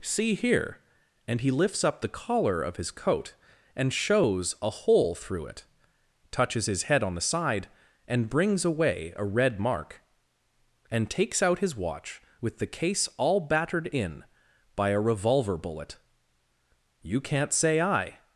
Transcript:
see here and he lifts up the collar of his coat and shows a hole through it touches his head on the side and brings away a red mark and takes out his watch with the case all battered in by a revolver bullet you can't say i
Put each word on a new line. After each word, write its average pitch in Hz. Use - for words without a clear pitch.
see 220
here -
and 120
he 135
lifts 160
up 160
the -
collar 127
of 85
his 87
coat -
and 131
shows 110
a 107
hole 151
through 85
it -
touches 120
his 98
head 139
on 92
the 87
side 139
and 117
brings 180
away 123
a 104
red 110
mark 101
and 110
takes 208
out 180
his 175
watch 85
with 113
the 104
case -
all 170
battered 160
in 85
by 101
a 104
revolver 110
bullet 80
you 90
can't 143
say 160
i 165